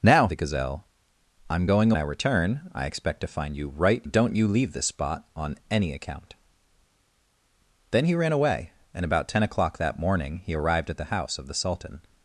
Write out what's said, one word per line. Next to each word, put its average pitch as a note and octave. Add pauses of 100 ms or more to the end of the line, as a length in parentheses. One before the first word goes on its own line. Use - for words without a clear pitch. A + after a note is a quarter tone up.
"Now," B2+
the E2
gazelle, C#2 (640)
"I'm F2+
going G#2
I D#2
return G#2+
I C2+
expect -
to -
find D2
you C#2+
right F2+
don't A2+
you A2
leave G#2
this -
spot D2+
on D2+ (100)
any G2
account." C#2 (1600)
Then C3+
he F3
ran E3
away, C#3 (240)
and F2+
about D#2+
ten G#2+
o'clock F#2
that D#2
morning E2
he E2
arrived E2
at E2
the D2+
house F#2
of C#2
the C#2
sultan. - (240)